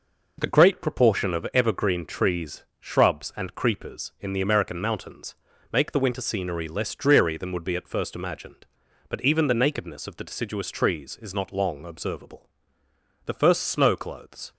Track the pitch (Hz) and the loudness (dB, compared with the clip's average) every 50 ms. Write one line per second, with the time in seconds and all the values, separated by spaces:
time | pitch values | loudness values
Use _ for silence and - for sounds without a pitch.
0 | _ _ _ _ _ _ _ - - 92 - 147 165 196 - - - 156 - - | _ _ _ _ _ _ _ -6 -6 2 6 8 8 8 6 2 -4 -4 2 6
1 | 127 117 101 - - 95 85 85 92 - - 127 120 117 98 - - 101 90 87 | 4 4 6 4 0 0 0 -2 -2 0 0 2 2 2 0 2 0 0 0 0
2 | 82 - - - 113 110 87 85 82 73 - - _ _ _ _ - - - 139 | -4 -8 -2 0 2 2 2 0 -4 -6 -10 -16 _ _ _ _ -16 0 4 6
3 | 120 95 78 76 - - - - 95 90 _ - - 120 107 - - 73 64 - | 6 6 4 0 -10 -12 -8 -8 -8 -8 _ -2 0 0 0 -2 -8 -14 -12 -12
4 | - - _ _ - 95 95 95 95 98 107 104 95 - 87 87 95 113 110 95 | -14 -14 _ _ -8 -4 -2 -2 0 2 2 2 2 0 -4 -4 -2 -2 -4 -4
5 | - 82 - - - - - _ _ _ _ _ _ _ - 123 151 - - 143 | -6 -14 -16 -14 -16 -18 -18 _ _ _ _ _ _ _ -2 -2 -2 0 0 0
6 | 127 131 123 - - - - 98 90 90 87 85 82 78 80 98 110 - - - | 0 0 0 -2 -6 -4 -4 -4 -4 -4 -4 -4 -4 -4 -4 -4 -4 -6 -8 -2
7 | - 139 147 127 92 82 80 78 92 92 90 87 82 92 87 87 _ - - 104 | 4 6 6 6 6 4 0 -4 -4 -4 -4 -4 -2 -2 -4 -4 _ -4 -4 -4
8 | 92 - - 92 90 92 82 - - 76 - _ - _ _ _ _ _ _ _ | -4 -4 -6 -8 -6 -6 -8 -8 -12 -18 -20 _ -20 _ _ _ _ _ _ _
9 | _ _ - 107 - 135 156 156 156 135 120 113 123 151 - - 85 85 73 - | _ _ -8 -2 0 0 2 2 2 2 2 2 2 0 0 -4 -8 -8 -12 -10
10 | - - - - 87 - - - - 85 107 101 92 - - - 131 107 90 78 | -12 -12 -10 -10 -12 -12 -6 -8 -6 -4 -4 -4 -4 -6 -2 0 0 0 0 -2
11 | 69 - - - 113 98 90 101 95 - 98 95 98 90 76 71 82 85 80 - | -8 -14 -14 -14 -12 -6 -4 -4 -4 -2 -2 -2 -2 -2 -2 -6 -10 -12 -12 -6
12 | - 98 85 73 - - - - _ _ _ _ _ _ _ _ _ _ _ _ | -6 -6 -6 -6 -10 -16 -18 -20 _ _ _ _ _ _ _ _ _ _ _ _
13 | _ _ _ _ _ - 113 _ - 170 175 - - - - 143 139 120 95 - | _ _ _ _ _ -10 -2 _ 4 4 4 4 -2 -4 0 2 4 4 4 0
14 | - 87 71 64 62 - - - - - _ | -4 -10 -10 -10 -14 -18 -16 -16 -16 -16 _